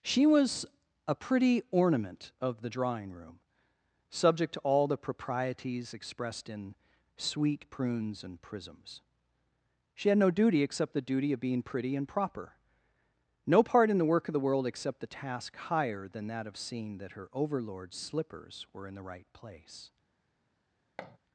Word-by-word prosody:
She 265 +3 +4
was 295 -5 +5 0.4
a - - +1
pretty 255 -3 +3
ornament 160 - +1
of 125 -4 -3
the 120 - -6
drawing 120 -5 -3
room, 85 -1 -18 0.7
subject 165 -1 +3
to - - -6
all 140 +1 +4
the 145 -1 -1
proprieties 125 -2 -5
expressed 115 0 -8
in'' 105 -2 -11 0.4
sweet 150 -1 -1
prunes 115 -6 -4
and 90 -2 -14
prisms.' - - -14 0.9
She 205 - +1
had 200 - +6
no 190 -2 +6
duty 200 -5 +5
except 155 +3 -2
the 145 - 0
duty 135 +2 0
of 125 - -3
being 125 -1 -1
pretty 130 +2 -4
and 140 0 -3
proper, 195 -2 -4 0.9
no 180 +10 +8
part 230 -2 +6
in 200 - +3
the 165 - +3
work 165 0 +2
of 170 - -5
the 145 - +2
world 135 -2 +1
except - - -6
the - - -9
task 125 -3 -9
higher 115 - -2
than 105 0 -10
that 115 -1 -7
of 105 -2 -13
seeing 110 -5 -8
that 100 -1 -13
her 95 -3 -14
overlord's 115 -11 -5
slippers 155 +1 -8
were 100 0 -13
in 95 - -14
the 100 - -14
right 90 -1 -14
place. - - -18
130 Hz, 160 wpm, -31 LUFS, 110-160 Hz, 0.9 s, no